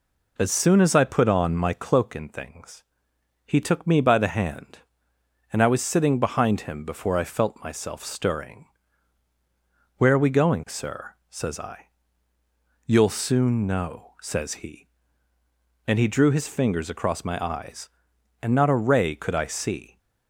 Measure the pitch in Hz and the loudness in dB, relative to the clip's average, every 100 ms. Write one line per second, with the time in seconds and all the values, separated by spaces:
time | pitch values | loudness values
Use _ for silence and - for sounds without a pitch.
0 | _ _ _ - 95 - 175 196 180 156 | _ _ _ -4 -2 2 4 6 6 4
1 | 135 - 113 95 85 85 87 87 - 139 | 4 2 4 4 2 0 0 -2 0 0
2 | - - 76 - - - - - _ _ | 0 -8 -12 -14 -14 -18 -20 -20 _ _
3 | _ _ _ _ _ 147 - 165 170 160 | _ _ _ _ _ -2 0 -4 2 2
4 | 127 113 101 110 85 - - - _ _ | 4 4 2 -2 -4 -6 -18 -20 _ _
5 | _ _ _ _ _ 110 113 127 - 175 | _ _ _ _ _ 2 2 2 0 0
6 | 151 127 120 - 117 101 - 76 78 80 | 2 2 0 0 0 0 -4 -10 -12 -6
7 | 101 90 85 - 110 - 82 - - 82 | -2 -2 -2 -2 -2 -4 -14 -12 -12 -12
8 | - - 95 80 73 - - _ _ _ | -14 -4 -4 -4 -10 -20 -20 _ _ _
9 | _ _ _ _ _ _ _ _ _ _ | _ _ _ _ _ _ _ _ _ _
10 | 127 135 143 135 170 95 - - 71 - | 2 4 2 2 2 0 -6 -10 -10 -10
11 | - _ _ - 82 - - - _ _ | -16 _ _ -8 -8 -8 -14 -16 _ _
12 | _ _ _ _ _ _ _ _ - 113 | _ _ _ _ _ _ _ _ 2 4
13 | 104 - - 127 127 117 98 95 87 - | 4 2 -2 0 2 0 -2 -2 -4 -10
14 | - _ - 90 76 - 82 78 _ _ | -20 _ -8 -6 -6 -12 -14 -18 _ _
15 | _ _ _ _ _ _ _ _ - 110 | _ _ _ _ _ _ _ _ -2 2
16 | 117 120 147 147 - - 123 85 78 85 | 2 4 4 2 -4 -2 -2 -2 -6 -4
17 | 95 - - 90 85 80 - - - _ | -4 -4 -6 -6 -6 -8 -10 -18 -20 _
18 | _ _ _ _ 113 127 143 131 110 135 | _ _ _ _ -2 2 2 2 2 2
19 | 85 76 - 82 76 - - 78 - _ | 2 -2 -4 -4 -4 -6 -6 -8 -10 _
20 | _ _ | _ _